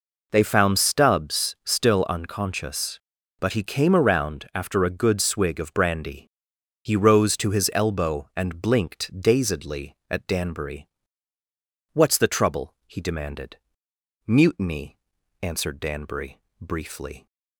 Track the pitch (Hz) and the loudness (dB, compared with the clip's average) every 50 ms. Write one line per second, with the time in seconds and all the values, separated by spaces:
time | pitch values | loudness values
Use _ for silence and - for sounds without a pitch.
0 | _ _ _ _ _ _ - 107 107 - - 107 101 98 98 - - - - - | _ _ _ _ _ _ 2 2 2 4 4 4 4 4 2 0 0 0 2 4
1 | 147 131 101 80 78 73 - - - - - _ _ - - - - 120 104 95 | 4 4 4 2 -2 -4 -6 -6 -6 -6 -8 _ _ -6 -4 2 2 2 2 2
2 | - - 87 85 82 - - - 101 95 92 - - 67 69 - - - - - | 0 -2 -4 -6 -8 -10 -6 -6 -6 -4 -4 -6 -8 -8 -8 -8 -8 -8 -10 -14
3 | _ _ _ _ _ _ _ _ - 95 - 113 98 - - 139 143 175 190 180 | _ _ _ _ _ _ _ _ -4 -2 -2 -2 -4 -4 0 2 4 4 6 6
4 | 139 110 92 80 73 76 76 69 - - _ 98 - - - 101 90 90 90 - | 6 4 4 2 0 -4 -8 -12 -16 -10 _ -8 -8 -2 0 0 0 0 0 2
5 | - 113 104 98 - - - 107 98 87 76 - 80 - _ 101 92 85 82 80 | 2 2 4 4 0 -2 0 0 0 0 0 -4 -8 -4 _ 0 0 0 0 -4
6 | 76 71 69 73 _ _ _ _ _ _ _ _ _ _ _ _ _ - 107 101 | -8 -10 -12 -14 _ _ _ _ _ _ _ _ _ _ _ _ _ -2 0 4
7 | 98 110 107 107 107 104 - - - 107 98 104 92 - - 101 107 110 104 92 | 6 6 8 8 6 2 0 -2 -2 -2 0 0 -2 0 0 0 0 0 0 0
8 | 87 80 76 73 69 _ _ 90 92 92 82 85 87 107 127 120 87 76 - _ | -2 -2 -2 -6 -8 _ _ -4 -4 -4 -6 -4 0 2 2 2 0 -2 -6 _
9 | - - - 95 92 110 117 135 127 107 92 73 71 71 73 71 71 73 _ _ | -10 -10 -10 0 2 4 4 4 2 -2 -4 -4 -6 -8 -8 -8 -8 -12 _ _
10 | _ _ - 92 _ - 98 90 90 87 80 78 73 69 69 73 - _ _ _ | _ _ -6 -6 _ -2 -2 -2 -2 -4 -6 -6 -8 -8 -10 -12 -16 _ _ _
11 | _ _ _ _ _ _ _ _ _ _ _ _ _ _ _ _ _ _ _ 151 | _ _ _ _ _ _ _ _ _ _ _ _ _ _ _ _ _ _ _ 2
12 | 160 139 - - 117 - - - 110 87 76 76 67 - _ _ _ _ - - | 4 4 4 0 2 0 2 0 0 0 0 -4 -8 -8 _ _ _ _ -12 -6
13 | 85 90 85 78 73 73 71 71 67 - - _ _ _ _ _ _ _ _ _ | -6 -4 -4 -4 -6 -8 -8 -10 -12 -14 -16 _ _ _ _ _ _ _ _ _
14 | _ _ _ _ _ - 113 139 160 175 - - 95 87 80 73 69 69 _ _ | _ _ _ _ _ 2 4 4 4 4 2 -2 -4 -4 -4 -6 -8 -12 _ _
15 | _ _ _ _ _ _ _ _ - 87 80 - - 87 71 69 - 76 73 73 | _ _ _ _ _ _ _ _ -8 -6 -6 -4 -6 -6 -6 -6 -6 -6 -6 -6
16 | 73 69 69 69 71 67 - _ _ _ _ _ 92 85 87 82 78 - - - | -8 -8 -8 -8 -8 -10 -14 _ _ _ _ _ -8 -6 -6 -6 -6 -8 -12 -12
17 | 71 69 71 65 _ _ _ _ _ _ _ | -12 -12 -12 -14 _ _ _ _ _ _ _